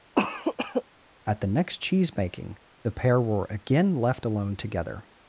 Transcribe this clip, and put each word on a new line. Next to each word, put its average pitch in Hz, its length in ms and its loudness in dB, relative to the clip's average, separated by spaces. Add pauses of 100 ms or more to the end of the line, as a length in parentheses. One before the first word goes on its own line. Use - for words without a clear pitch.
(1300)
At 107 140 0
the 101 80 -2
next 139 300 0
cheese - 400 0
making 90 420 -6 (240)
the 113 80 0
pair 123 300 4
were 107 300 2
again 156 440 2
left 127 300 0
alone 101 320 0
together. 90 480 -6 (240)